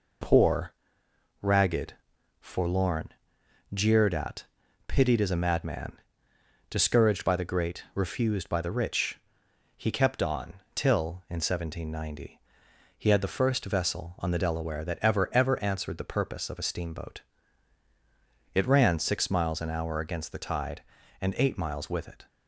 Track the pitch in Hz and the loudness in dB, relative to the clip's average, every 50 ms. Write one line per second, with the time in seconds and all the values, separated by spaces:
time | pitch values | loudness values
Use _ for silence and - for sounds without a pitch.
0 | _ _ _ _ - - 143 127 101 82 78 76 85 - _ _ _ _ _ _ | _ _ _ _ 2 6 6 8 8 6 2 0 -4 -6 _ _ _ _ _ _
1 | _ _ _ _ _ _ _ _ - 98 101 98 98 92 80 73 69 - - _ | _ _ _ _ _ _ _ _ 0 4 4 4 4 4 2 -2 -4 -6 -12 _
2 | _ _ _ _ _ _ _ _ _ - - - 90 87 90 95 95 92 82 80 | _ _ _ _ _ _ _ _ _ -8 -4 -2 0 0 2 2 2 2 0 -2
3 | 82 - - _ _ _ _ _ _ _ _ _ _ _ 107 95 98 110 110 110 | -4 -8 -16 _ _ _ _ _ _ _ _ _ _ _ -6 0 2 4 4 4
4 | 107 101 - 78 71 - - - - _ _ _ _ _ _ _ _ - - 143 | 4 4 2 -2 -4 -6 -10 -12 -18 _ _ _ _ _ _ _ _ 2 4 4
5 | 131 123 120 107 104 92 92 85 87 87 85 85 82 82 - - - - - - | 6 6 4 2 2 2 2 0 2 2 0 0 -2 -6 -8 -6 -8 -10 -12 -14
6 | _ _ _ _ _ _ _ _ _ _ _ _ _ _ - 101 - - - 120 | _ _ _ _ _ _ _ _ _ _ _ _ _ _ -2 -2 0 4 6 6
7 | 113 107 101 - - 95 92 87 90 85 92 90 85 85 87 - - - _ 98 | 6 6 4 2 2 0 0 0 0 -2 0 0 0 -2 -4 -8 -16 -8 _ -2
8 | 95 - - - 120 110 107 98 - - 87 85 82 87 101 123 113 - - - | -2 -2 0 0 0 0 0 0 -2 -2 -4 -2 -2 -2 -2 -2 -2 -2 -2 -4
9 | - - - _ _ _ _ _ _ _ _ _ _ _ _ _ - 113 - - | -4 -4 -6 _ _ _ _ _ _ _ _ _ _ _ _ _ -4 -4 0 2
10 | 135 131 - - 95 78 78 67 - - - 92 _ _ _ - - 135 117 87 | 0 0 2 0 -2 -2 -2 -4 -6 -10 -14 -18 _ _ _ 0 2 2 4 4
11 | 80 82 85 90 _ _ 87 82 - - 92 85 87 80 76 85 80 78 78 78 | 2 -2 -6 -10 _ _ -6 -4 -2 -2 -2 -2 -2 -6 -6 -6 -6 -6 -6 -6
12 | 78 78 76 73 - - - _ _ _ _ _ _ _ _ _ _ _ _ _ | -6 -6 -8 -10 -12 -14 -16 _ _ _ _ _ _ _ _ _ _ _ _ _
13 | - 107 104 101 95 92 - - 131 131 127 - - 101 104 95 92 - - 85 | 2 2 4 4 2 -2 0 0 0 0 0 -2 -4 0 0 0 0 -2 -4 -6
14 | 82 85 87 - - 90 87 85 87 85 82 82 80 80 78 76 80 87 85 - | -10 -12 -8 -4 -2 0 0 2 2 0 0 -2 -2 -4 -4 -4 -4 -4 -4 2
15 | - 110 104 101 92 - - 123 131 127 131 - 101 101 98 95 - - 87 - | 2 2 4 2 0 2 2 2 2 2 0 0 0 -2 -2 -2 -4 -8 -6 -8
16 | - - - 107 98 - - - - - 82 - - - - 90 85 82 80 - | -8 -4 -2 -2 -2 -2 -6 -10 -8 -8 -8 -6 -6 -6 -6 -6 -6 -6 -6 -8
17 | - - - - _ _ _ _ _ _ _ _ _ _ _ _ _ _ _ _ | -10 -10 -12 -16 _ _ _ _ _ _ _ _ _ _ _ _ _ _ _ _
18 | _ _ _ _ _ _ _ _ _ _ _ 95 95 113 135 143 127 95 104 117 | _ _ _ _ _ _ _ _ _ _ _ 0 2 4 4 6 6 4 2 0
19 | - - 104 - - - 98 90 82 80 80 - 82 78 80 82 82 82 78 78 | -2 -4 -2 -4 -2 -2 0 0 0 0 -2 -4 -4 -4 -4 -4 -4 -4 -4 -4
20 | 80 - 90 82 80 - - 78 - - 85 76 71 71 73 - - _ _ _ | -4 -4 -6 -6 -6 -8 -10 -12 -6 -4 -4 -4 -4 -6 -8 -10 -14 _ _ _
21 | - - _ - 95 95 - - 135 139 - - 85 78 73 73 - - 87 85 | -20 -20 _ -4 -4 -2 0 0 0 0 0 -2 -4 -4 -4 -6 -6 -4 -4 -6
22 | - - - _ - _ _ _ _ | -6 -8 -16 _ -20 _ _ _ _